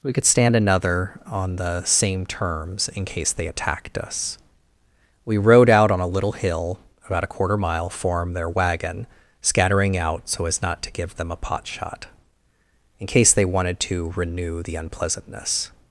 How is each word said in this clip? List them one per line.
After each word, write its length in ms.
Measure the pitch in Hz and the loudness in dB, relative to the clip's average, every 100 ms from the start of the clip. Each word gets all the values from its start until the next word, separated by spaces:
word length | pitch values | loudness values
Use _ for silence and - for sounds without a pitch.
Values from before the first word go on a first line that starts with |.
We 100 | 139 | -2
could 120 | 127 | 0
stand 300 | - - 117 | 2 4 4
another 560 | 117 101 95 92 87 92 - - | 4 4 4 2 0 -2 -8 -10
on 260 | 98 92 92 | -6 -4 -4
the 260 | 87 87 | -4 -4
same 420 | 85 - 101 95 | 0 2 2 -2
terms 640 | 92 - 92 80 82 95 - | -6 -4 -4 -4 -6 -6 -6
in 160 | - | -6
case 260 | 92 - 78 | -6 -4 -4
they 160 | - 80 | -4 -6
attacked 520 | - - 76 - - | -4 -4 -6 -8 -10
us. 400 | - - - - _ _ _ _ _ _ _ _ - | -8 -8 -8 -10 _ _ _ _ _ _ _ _ -4
We 120 | 107 | 2
rode 320 | 104 120 120 | 8 10 10
out 220 | 107 107 | 8 6
on 80 | 92 | 2
a 80 | 90 | 0
little 240 | 95 101 | -2 -2
hill 480 | - 98 82 85 92 _ _ - | -2 -2 -2 -4 -8 _ _ -4
about 200 | 90 - | -4 -4
a 80 | |
quarter 240 | - 95 104 | -4 -2 0
mile 320 | 90 82 87 | 0 -2 -4
form 440 | - 92 87 87 | -4 -2 -2 -2
their 160 | 87 82 | -4 -2
wagon, 580 | 85 90 82 85 95 120 _ _ _ | 0 0 0 -4 -8 -12 _ _ _
scattering 560 | - - 92 98 98 92 | 0 2 4 4 2 0
out 320 | 82 80 - | -2 -4 -6
so 160 | - 85 | -4 -2
as 160 | - | -2
not 200 | 90 82 | -4 -6
to 80 | - | -8
give 240 | - 85 - | -8 -8 -6
them 160 | 85 | -8
a 40 | 85 | -6
pot 320 | - - - | -6 -6 -6
shot, 380 | - - - - - _ _ _ _ _ _ _ _ | -10 -10 -10 -16 -20 _ _ _ _ _ _ _ _
in 80 | 101 | 0
case 260 | 127 113 | 4 4
they 140 | - 95 | 4 2
wanted 340 | 92 90 90 | 0 -2 -4
to 320 | - 90 82 | -4 -4 -4
renew 480 | 90 85 87 85 85 | -4 -4 -4 -6 -6
the 140 | 82 | -6
unpleasantness. 960 | 80 80 - 85 - - - - - - _ _ | -8 -10 -6 -6 -6 -10 -12 -6 -6 -6 _ _